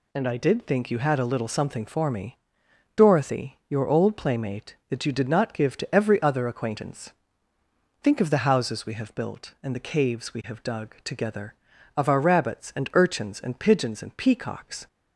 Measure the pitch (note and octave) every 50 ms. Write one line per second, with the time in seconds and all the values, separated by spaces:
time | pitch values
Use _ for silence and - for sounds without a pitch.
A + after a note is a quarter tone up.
0 | _ _ _ C#3+ C3 B2+ A#2+ A#2+ - D#3 G#3+ A#3+ - - C#3+ B2+ A#2+ - A#2+ A#2
1 | B2+ D#3 D3+ C3 B2 A#2+ C3+ A#2+ A2+ A2+ - - C#3+ C#3+ - A#2+ G#2+ - - D#3+
2 | D#3+ D3 B2 G2+ F#2 A2+ - _ _ _ _ _ _ _ _ _ _ _ _ -
3 | G#3+ G#3+ F#3+ D#3 C3 - A#2+ - - C3+ _ _ _ _ D3 C#3 C3 - C#3+ D#3+
4 | F#3 G#3+ G#3 - - D3+ B2 A#2 A2+ G#2 G2+ G#2+ _ - - _ _ _ D3 B2
5 | - D3+ C3 C3+ C3+ B2 D#3 F3+ A3 - - - D3 C3+ - - - - - G3
6 | G#3+ G#3+ G#3 - - D3 C3+ B2+ B2 A#2+ A#2 - - A2+ G#2+ - G2+ F#2 - -
7 | - - _ _ _ _ _ _ _ _ _ _ _ _ _ _ _ _ _ _
8 | - C#4+ C#4+ - G3+ D3+ D3+ C3+ A2+ C#3 C3+ C3 A#2+ - A2+ - - A2 A2 G#2+
9 | G#2+ - _ - A#2 A2 G#2+ A2 - - _ _ - C#3 B2+ - - - - D#3
10 | C#3 B2+ A#2 A2+ - - - A#2 - - A2 A2+ _ B2+ A#2 A2 A2 - - _
11 | _ - B2+ - A#2 A2 - G#2 G2+ G#2 _ _ _ _ _ _ - _ _ -
12 | C3+ D3 C#3 C#3 C#3 F3 F3+ E3+ B2+ A2+ - _ - - _ C3+ C#3 - - F3+
13 | F3+ F3 - - G#2+ G2+ F#2+ - - B2+ B2 _ - G#3 A3 - - A#2 G#2+ -
14 | - G2+ _ - - - - - - - G2+ - - _ - - - _ _ _
15 | _ _ _